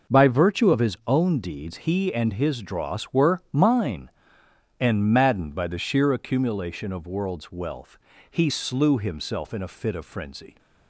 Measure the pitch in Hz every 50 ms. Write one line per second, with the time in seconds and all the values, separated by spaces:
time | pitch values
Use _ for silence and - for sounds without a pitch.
0 | _ _ 120 135 139 139 120 131 165 208 202 - - 196 120 110 120 110 92 -
1 | _ 117 127 151 175 185 170 123 87 90 76 71 76 87 - - - 160 170 190
2 | 196 190 127 117 117 113 101 101 139 156 139 117 104 - 98 85 78 71 82 104
3 | - - - 131 139 165 185 175 _ _ - 139 175 226 247 247 208 135 98 71
4 | 64 - _ _ _ _ _ _ _ _ _ _ _ _ _ _ 127 123 110 104
5 | 104 107 110 123 135 135 120 95 82 76 71 90 87 85 87 87 - - - 139
6 | 143 143 131 120 - - 131 127 131 120 107 101 90 87 - - - 98 95 90
7 | 82 87 92 101 101 95 90 82 - - 92 87 87 80 69 64 - _ - _
8 | _ _ _ - - _ - - 170 147 - - - - 127 131 147 151 143 117
9 | 98 104 80 76 - - 113 90 78 - - 104 95 87 - - - 113 90 82
10 | 78 - - 98 80 71 67 - - - - _ _ _ _ _ _